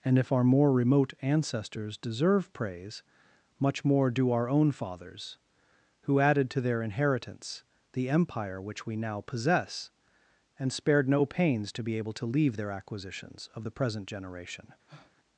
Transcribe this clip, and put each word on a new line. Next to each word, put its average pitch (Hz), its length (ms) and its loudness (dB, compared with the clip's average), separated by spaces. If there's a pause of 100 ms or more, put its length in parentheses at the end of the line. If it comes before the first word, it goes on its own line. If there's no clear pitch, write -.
And 127 140 4
if 127 140 2
our 127 120 4
more 135 280 6
remote 131 500 4
ancestors 113 760 -2
deserve 165 560 0
praise, 95 500 -8 (560)
much 139 260 0
more 139 240 4
do 123 220 2
our 120 180 0
own 147 220 4
fathers, 90 680 -10 (640)
who 139 180 2
added 143 320 4
to 135 100 -2
their 120 200 0
inheritance 113 840 -4 (300)
the 127 160 -4
empire 110 520 -2
which 101 240 -10
we 113 100 -6
now 107 260 -6
possess, 123 680 -2 (680)
and 131 140 -2
spared 143 380 2
no 143 160 4
pains 135 480 0
to 120 100 -8
be 110 140 -4
able 110 160 -6
to - 120 -8
leave 127 300 2
their 104 160 -6
acquisitions 98 800 -12
of 110 120 -12
the 107 80 -8
present 110 360 -4
generation. 92 680 -12 (640)